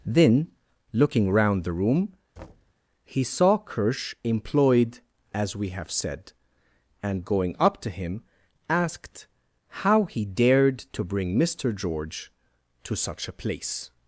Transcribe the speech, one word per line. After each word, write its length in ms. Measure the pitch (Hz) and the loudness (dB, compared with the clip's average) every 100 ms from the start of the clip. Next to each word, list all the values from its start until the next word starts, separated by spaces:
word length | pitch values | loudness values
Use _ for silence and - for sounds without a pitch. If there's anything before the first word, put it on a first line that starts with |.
Then, 420 | - 135 147 123 165 _ _ _ _ | 0 4 6 6 2 _ _ _ _
looking 380 | 110 143 123 98 | 0 2 2 2
round 320 | 101 107 95 | 2 2 0
the 100 | 87 | -2
room, 400 | 85 101 151 202 _ _ - - _ _ _ _ _ | -2 0 0 -2 _ _ -20 -20 _ _ _ _ _
he 180 | _ 135 | _ -4
saw 340 | 127 - 180 202 | -4 2 2 2
Kirsch 580 | - - 107 135 - - | -2 -2 0 -2 -10 -8
employed 760 | 117 113 - 143 139 123 117 - _ _ _ | -4 -4 0 2 4 4 2 -4 _ _ _
as 220 | 104 104 | -4 -4
we 140 | 101 98 | -4 -6
have 220 | 92 82 | -6 -8
said, 420 | - 87 71 - _ _ _ _ _ _ _ | -6 -6 -8 -14 _ _ _ _ _ _ _
and 220 | 101 95 | -6 -6
going 300 | 85 98 90 - | -2 0 0 0
up 220 | 185 - | 0 0
to 80 | 113 | -10
him, 340 | 92 85 101 _ _ _ _ - | -8 -8 -8 _ _ _ _ -4
asked 580 | 170 170 - - - - _ _ _ _ - | -2 -2 -6 -20 -20 -20 _ _ _ _ -4
how 220 | 196 214 | 2 2
he 200 | 196 123 | 2 -4
dared 540 | 104 95 120 131 135 131 - | -4 2 4 6 4 0 -10
to 120 | - | -8
bring 320 | 92 98 90 104 | -4 -2 0 0
Mister 340 | 170 - 127 | 0 -2 -4
George 640 | 101 92 78 78 - - _ _ _ _ _ | -4 -4 -4 -6 -12 -16 _ _ _ _ _
to 120 | - | -8
such 340 | 110 - 85 - | -6 -6 -8 -12
a 40 | |
place. 580 | - - - - - - _ | -8 -8 -6 -8 -10 -14 _